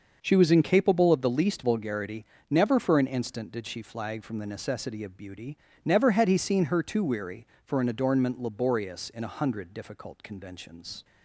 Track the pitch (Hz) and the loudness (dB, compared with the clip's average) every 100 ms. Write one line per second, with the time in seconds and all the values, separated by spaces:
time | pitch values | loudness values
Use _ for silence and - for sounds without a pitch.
0 | _ _ - 190 165 165 156 185 - 175 | _ _ 2 6 8 6 6 4 4 4
1 | 175 147 127 127 196 - 123 113 107 104 | 4 4 2 0 -2 0 -2 0 -2 -6
2 | 101 110 - _ _ 147 214 247 - 151 | -6 -10 -14 _ _ 2 4 2 4 2
3 | 131 127 120 - 101 117 110 117 107 120 | 2 -2 -6 -8 -10 -10 -10 -12 -10 -8
4 | 107 110 - 113 104 101 - 123 131 107 | -8 -8 -8 -8 -8 -8 -6 -4 -6 -8
5 | 101 95 101 98 120 151 _ _ - 196 | -12 -12 -16 -14 -14 -16 _ _ 0 4
6 | 254 196 208 190 - 196 147 175 - 214 | 4 4 4 2 2 0 2 0 -2 -2
7 | 175 110 92 101 - _ _ 139 120 113 | -2 -2 -4 -12 -18 _ _ 0 0 0
8 | 131 135 127 120 120 104 127 120 95 87 | 0 2 0 -2 -8 -2 0 0 -4 -10
9 | - 113 110 - 143 107 90 107 - 104 | -14 -10 -10 -4 -2 -2 -8 -14 -14 -16
10 | 92 - - 98 92 92 - 85 - - | -16 -16 -16 -14 -14 -16 -16 -18 -16 -18
11 | _ _ | _ _